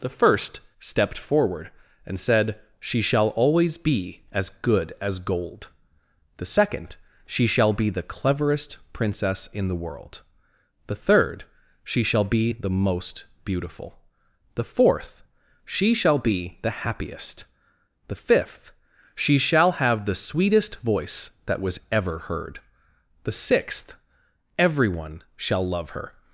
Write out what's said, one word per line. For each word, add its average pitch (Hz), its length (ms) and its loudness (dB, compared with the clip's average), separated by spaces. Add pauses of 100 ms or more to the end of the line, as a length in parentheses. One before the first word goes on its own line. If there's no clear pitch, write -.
The 131 80 -6
first - 520 2 (180)
stepped - 380 0
forward 98 540 -2 (360)
and 95 120 -6
said: 110 380 2 (220)
"She - 220 -2
shall 107 280 2 (140)
always 165 340 2
be 147 220 0 (320)
as 98 180 -2
good 98 380 0 (140)
as 95 260 -4
gold"; 87 340 -4 (760)
the - 140 -4
second: - 440 0 (320)
"She - 200 0
shall 107 260 4
be 107 160 0
the - 220 -4
cleverest 143 680 -2 (160)
Princess 101 480 -2 (120)
in 98 140 -2
the 87 200 -2
world"; 67 360 -14 (640)
the 101 140 -6
third: 170 420 2 (400)
"She - 220 0
shall 107 200 2
be 113 260 0
the 101 240 -4
most 95 500 -2 (180)
beautiful"; 90 460 -6 (680)
the 117 100 -6
fourth: - 540 2 (420)
"She 220 300 2
shall 151 240 2
be 92 420 -2
the 113 140 -2 (100)
happiest"; - 520 -6 (720)
the 98 100 -6
fifth: - 520 0 (420)
"She 143 240 2
shall 160 320 4 (140)
have 113 200 2
the 98 260 -2
sweetest 202 420 2 (200)
voice - 380 -4 (160)
that 95 160 -2
was 92 180 -2 (100)
ever 95 260 0 (140)
heard"; - 280 -6 (640)
the - 140 -4
sixth: - 580 -2 (640)
"Everyone 98 640 0 (160)
shall 92 280 0
love 87 280 -4
her." - 200 -10 (200)